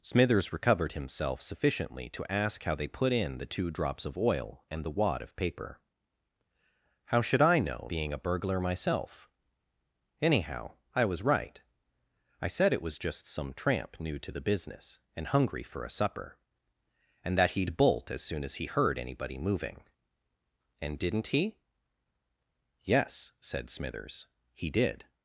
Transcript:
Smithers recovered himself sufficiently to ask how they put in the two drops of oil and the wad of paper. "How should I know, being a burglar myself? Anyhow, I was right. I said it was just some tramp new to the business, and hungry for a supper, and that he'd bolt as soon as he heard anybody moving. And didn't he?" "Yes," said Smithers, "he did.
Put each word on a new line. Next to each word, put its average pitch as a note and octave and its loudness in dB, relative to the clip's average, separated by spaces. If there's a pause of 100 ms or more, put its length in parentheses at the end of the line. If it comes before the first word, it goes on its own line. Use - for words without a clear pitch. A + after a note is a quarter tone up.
Smithers B2 6
recovered E2+ 2
himself C2+ -2
sufficiently C2 -2
to - -8
ask G#2 0
how E2+ 0
they D2+ -2
put B2+ 0
in D#2+ 0
the B1+ -6
two F2+ -2
drops D#2 -2
of D2 -6
oil D2 0
and D#2 -4
the D#2 -4
wad D2 0
of - -14
paper. - -4 (1300)
"How A#2+ 4
should B2+ 4
I E3 8
know, C2 -2
being D#2 0
a C#2+ -4
burglar F#2 0
myself? F2+ -2 (920)
Anyhow, D2+ 2 (200)
I B2 4
was F#2 0
right. A#2 0 (800)
I - -2
said - 2
it - 0
was D#2+ -4
just - -4
some C#2 -4
tramp - -2
new D#2 -4
to - -10
the C#2 -6
business, - -4 (160)
and D#2+ -6
hungry B2 2
for B1 -8
a - -8
supper, - -4 (840)
and F2+ 2
that F2+ 6
he'd F2 -2
bolt G2 4
as B1 -4
soon D2+ -2
as C#2 -2
he E2 -4
heard D#2+ 0
anybody B1 -8
moving. F2+ -2 (960)
And D2 -4
didn't G2 -2
he?" F#3+ 0 (1200)
"Yes," - 0
said B1 -6
Smithers, A#1 -6 (260)
"he - -4
did. G#2+ 0 (200)